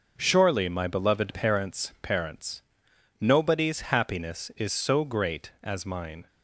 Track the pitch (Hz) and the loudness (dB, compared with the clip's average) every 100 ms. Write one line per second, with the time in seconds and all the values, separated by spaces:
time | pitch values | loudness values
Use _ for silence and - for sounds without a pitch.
0 | _ - - 185 185 123 92 90 90 92 | _ -4 2 6 6 4 0 0 -2 2
1 | 98 104 101 - 113 101 98 - - _ | 2 2 0 -2 0 0 -2 -8 -10 _
2 | - 95 80 - - - _ _ _ _ | -4 -2 -2 -10 -14 -14 _ _ _ _
3 | _ _ 107 143 156 160 160 156 - 156 | _ _ 4 4 4 0 0 -4 0 0
4 | 110 92 82 82 - - 104 - - 139 | 0 -4 -6 -10 -14 -6 -4 -2 0 0
5 | 151 113 92 76 - _ 107 98 98 90 | 0 -2 -2 -4 -12 _ -8 -6 -6 -6
6 | 82 78 - _ | -8 -12 -18 _